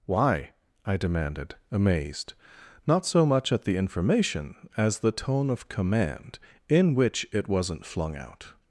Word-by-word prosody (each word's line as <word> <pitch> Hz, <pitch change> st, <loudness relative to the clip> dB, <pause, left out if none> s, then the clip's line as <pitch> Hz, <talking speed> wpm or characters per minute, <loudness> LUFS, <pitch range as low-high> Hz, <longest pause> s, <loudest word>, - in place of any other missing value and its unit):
"Why?" -, -, +1 dB, 0.3 s
I 95 Hz, -, 0 dB
demanded, 80 Hz, -6 st, -4 dB, 0.2 s
amazed, 90 Hz, -8 st, 0 dB, 0.5 s
not 175 Hz, +5 st, +4 dB
so 170 Hz, -3 st, +5 dB
much 135 Hz, -2 st, +2 dB
at 120 Hz, -, +1 dB
the 100 Hz, -3 st, 0 dB
information 95 Hz, -, -1 dB
as 110 Hz, 0 st, +1 dB
the 110 Hz, 0 st, +2 dB
tone 135 Hz, +4 st, -1 dB
of 125 Hz, -3 st, -4 dB
command 95 Hz, -, -2 dB, 0.3 s
in 165 Hz, -1 st, +5 dB
which 125 Hz, -3 st, +2 dB
it 105 Hz, -1 st, -2 dB
wasn't 90 Hz, -5 st, -2 dB
flung 80 Hz, -1 st, -5 dB
out. 65 Hz, -4 st, -15 dB
100 Hz, 145 wpm, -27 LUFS, 85-135 Hz, 0.5 s, so